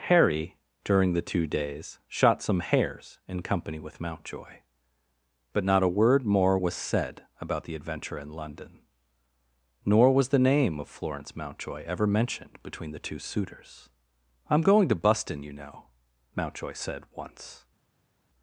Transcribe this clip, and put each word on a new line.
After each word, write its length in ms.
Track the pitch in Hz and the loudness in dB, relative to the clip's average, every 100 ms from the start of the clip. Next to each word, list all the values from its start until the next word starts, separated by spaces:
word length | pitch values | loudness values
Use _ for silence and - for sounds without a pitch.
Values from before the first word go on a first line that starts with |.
| - | 4
Harry, 500 | 175 110 78 80 _ _ _ | 6 6 2 -4 _ _ _
during 300 | - 98 95 | 2 4 4
the 80 | 85 | 2
two 240 | - 92 | 0 -2
days, 540 | 78 78 73 71 - - _ | 0 -2 -4 -6 -12 -18 _
shot 340 | - 120 - | 4 4 4
some 180 | - 92 | 0 -2
hares 600 | - 139 80 - - - - | 0 0 0 -6 -18 -20 -8
in 140 | 90 | -8
company 360 | - 95 82 78 | -2 -2 -2 -8
with 240 | 80 - | -10 -8
Mountjoy, 560 | 85 78 - 69 58 - _ _ _ _ _ _ _ _ _ | -8 -8 -12 -12 -14 -20 _ _ _ _ _ _ _ _ _
but 100 | 104 | -2
not 200 | 95 98 | 2 4
a 120 | 92 | 4
word 300 | 92 113 139 | 4 4 4
more 320 | 120 101 92 | 4 4 4
was 180 | 95 90 | 4 0
said 520 | - - 104 69 - _ _ | -4 -2 -2 -2 -8 _ _
about 240 | 80 78 | -6 -6
the 120 | - | -6
adventure 440 | 78 85 78 - 76 | -8 -6 -8 -8 -10
in 120 | 73 | -10
London. 500 | 78 76 76 87 87 _ _ _ _ _ _ _ _ _ _ - | -10 -10 -12 -18 -20 _ _ _ _ _ _ _ _ _ _ 2
Nor 260 | 107 127 | 6 6
was 160 | 135 131 | 4 2
the 180 | 131 127 | 2 4
name 320 | 143 117 76 | 4 0 -2
of 80 | 71 | -10
Florence 480 | - 82 71 71 | -8 -8 -8 -10
Mountjoy 480 | - 76 69 - 73 76 | -10 -10 -10 -12 -10 -8
ever 180 | 90 | -2
mentioned 520 | 104 104 - - - - | 2 2 0 -4 -14 -16
between 300 | - - 80 | -14 -10 -10
the 80 | 76 | -10
two 200 | - 80 | -10 -10
suitors. 720 | - - 95 - - - - _ _ _ _ _ _ | -6 -6 -6 -10 -20 -20 -20 _ _ _ _ _ _
"I'm 120 | 156 | 2
going 260 | 160 208 165 | 4 4 4
to 60 | |
Buston, 460 | 92 104 110 - 71 | 4 4 2 -2 -8
you 100 | 71 | -8
know," 360 | 71 71 - _ _ _ _ _ - | -12 -14 -16 _ _ _ _ _ -4
Mountjoy 380 | 80 - 73 | -4 -4 -10
said 320 | - - 71 - | -8 -8 -8 -12
once. 540 | - 73 - - - _ _ _ _ _ _ _ _ | -14 -14 -16 -20 -20 _ _ _ _ _ _ _ _